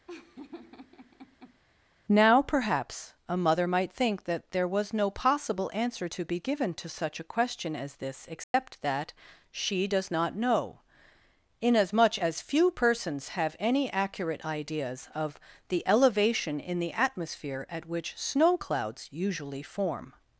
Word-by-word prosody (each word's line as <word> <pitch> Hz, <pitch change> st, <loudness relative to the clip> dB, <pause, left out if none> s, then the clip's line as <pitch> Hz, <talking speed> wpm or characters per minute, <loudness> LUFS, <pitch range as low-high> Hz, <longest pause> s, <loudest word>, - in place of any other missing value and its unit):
Now, 220 Hz, +5 st, +9 dB
perhaps, 265 Hz, -8 st, -1 dB, 0.2 s
a 175 Hz, -, -2 dB
mother 175 Hz, 0 st, +3 dB
might 180 Hz, 0 st, +1 dB
think 230 Hz, -7 st, 0 dB
that 170 Hz, -2 st, -5 dB
there 180 Hz, -1 st, +1 dB
was 205 Hz, +3 st, -2 dB
no 205 Hz, -2 st, +2 dB
possible 255 Hz, -3 st, 0 dB
answer 230 Hz, -4 st, -2 dB
to 175 Hz, +1 st, -5 dB
be 175 Hz, +1 st, -3 dB
given 265 Hz, -, -2 dB
to 170 Hz, -, -9 dB
such 155 Hz, -1 st, -5 dB
a 165 Hz, -, -10 dB
question 235 Hz, -7 st, -2 dB
as 140 Hz, 0 st, -8 dB
this 135 Hz, +2 st, -9 dB
except 255 Hz, +11 st, -3 dB
that 145 Hz, +1 st, -2 dB, 0.4 s
"she 195 Hz, -1 st, -1 dB
does 190 Hz, -2 st, -1 dB
not 165 Hz, +2 st, 0 dB
know;" 240 Hz, +2 st, 0 dB, 0.8 s
inasmuch 225 Hz, -1 st, +4 dB
as 165 Hz, -4 st, -1 dB
few 340 Hz, +5 st, +4 dB
persons 235 Hz, -, 0 dB
have 160 Hz, -3 st, -2 dB
any 250 Hz, +6 st, +1 dB
accurate 190 Hz, -5 st, -2 dB
ideas 150 Hz, -4 st, -5 dB
of 155 Hz, -1 st, -4 dB, 0.3 s
the 180 Hz, -2 st, -1 dB
elevation 215 Hz, -, +4 dB
in 175 Hz, +3 st, -4 dB
the 170 Hz, -1 st, -3 dB
atmosphere 165 Hz, -, -2 dB
at 165 Hz, -1 st, -8 dB
which 170 Hz, 0 st, -5 dB
snow 330 Hz, +5 st, +4 dB
clouds 110 Hz, -, -4 dB
usually 150 Hz, -4 st, -4 dB
form. 175 Hz, -1 st, -5 dB
185 Hz, 140 wpm, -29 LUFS, 160-230 Hz, 0.8 s, Now